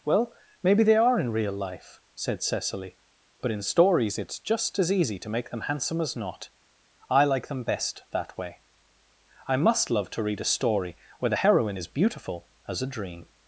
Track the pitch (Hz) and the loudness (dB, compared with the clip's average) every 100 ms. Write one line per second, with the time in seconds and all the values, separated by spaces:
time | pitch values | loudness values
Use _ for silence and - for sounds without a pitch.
0 | - 185 240 - _ _ 175 202 214 220 | 4 2 2 -8 _ _ 4 6 6 6
1 | 233 240 127 110 104 98 95 92 - - | 6 4 2 2 0 -2 -4 -6 -16 -20
2 | _ - - 101 - 104 - 98 92 _ | _ -8 -4 -2 -2 -2 -2 -6 -8 _
3 | _ _ _ _ 117 107 101 - 185 165 | _ _ _ _ -4 -2 0 4 4 4
4 | 110 - 98 - - 220 - - 170 196 | 0 -2 -8 -10 -4 -2 -2 -2 0 2
5 | 139 98 110 113 - 117 - 147 - 165 | 0 -2 -4 -6 -4 -8 -4 -6 -4 -4
6 | 151 123 98 - - _ _ _ _ _ | -4 -6 -8 -10 -20 _ _ _ _ _
7 | _ 131 147 135 - 135 120 107 - - | _ 2 4 0 -2 -6 -2 -2 -4 -8
8 | _ 92 87 - 90 - _ _ _ _ | _ -6 -6 -8 -10 -12 _ _ _ _
9 | _ _ _ _ - 131 180 226 - 110 | _ _ _ _ -4 2 2 2 0 0
10 | 95 - 107 104 - - 123 107 90 - | 0 -4 -2 -2 -2 0 0 0 -2 -10
11 | - - 120 107 196 180 110 98 87 135 | -20 -4 -2 2 4 4 2 -4 -6 0
12 | 214 131 - 87 _ _ - 92 135 120 | 0 0 -8 -8 _ _ -8 -6 -4 -6
13 | 92 85 87 _ | -8 -8 -16 _